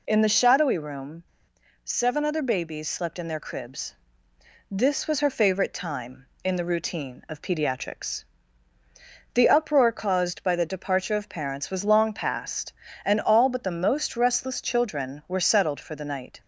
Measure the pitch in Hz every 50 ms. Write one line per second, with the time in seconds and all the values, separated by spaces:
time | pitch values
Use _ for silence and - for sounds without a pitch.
0 | _ - 214 214 214 214 - - 254 240 262 277 302 277 208 165 147 147 143 139
1 | 135 143 160 170 - _ _ _ _ _ _ _ _ _ _ _ _ - - -
2 | 240 247 240 294 294 302 294 311 277 247 226 180 170 156 156 151 156 - - -
3 | 180 165 _ - 165 165 160 156 - - - 139 120 123 135 - - - - _
4 | _ _ _ _ _ _ _ _ _ - _ _ _ _ 196 190 233 285 285 -
5 | - - 302 - 294 285 - - 220 196 185 190 190 - - - - 175 147 127
6 | 117 123 127 127 135 _ _ _ _ 185 185 180 175 175 175 170 - - - 165
7 | 139 131 123 - - - 151 - - - 160 156 151 135 131 - - - - _
8 | - - - - - _ _ _ _ _ _ _ _ _ _ _ _ _ _ -
9 | - - - - _ _ _ 240 247 - - 311 311 - 302 285 247 233 226 -
10 | - 208 185 180 180 175 - - _ 185 180 170 170 160 190 185 - - 185 190
11 | - - 214 208 208 _ - 180 147 139 135 139 - - 190 185 190 208 214 214
12 | 220 220 214 - - 139 123 120 123 - - - - - _ _ - - - -
13 | - - 208 208 - - 214 226 247 262 240 247 - 190 175 170 175 202 262 302
14 | - - - 233 240 247 247 - - 262 262 - - - - 240 240 214 - 147
15 | 131 131 139 147 _ - 185 185 - - - 208 185 160 143 - - - 156 143
16 | 147 147 143 135 123 - - - _